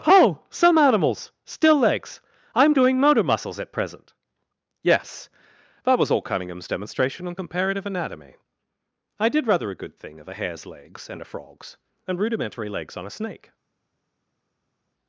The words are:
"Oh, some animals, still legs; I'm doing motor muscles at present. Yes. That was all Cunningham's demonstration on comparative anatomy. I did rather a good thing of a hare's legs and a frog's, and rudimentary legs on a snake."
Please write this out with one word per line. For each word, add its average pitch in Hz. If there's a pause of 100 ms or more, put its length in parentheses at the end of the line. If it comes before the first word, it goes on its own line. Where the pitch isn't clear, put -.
"Oh, 302 (100)
some 339
animals, 208 (140)
still 311
legs; 180 (340)
I'm 294
doing 262
motor 269
muscles 104
at 98
present. 82 (680)
Yes. - (540)
That 247
was 131
all 110
Cunningham's 90
demonstration 127
on 175
comparative 185
anatomy. 95 (840)
I 220
did 262
rather 147
a 95
good -
thing 78
of 78
a 95
hare's 92
legs 80
and 101
a 82
frog's, - (300)
and 180
rudimentary 143
legs 87
on 92
a 104
snake." - (1600)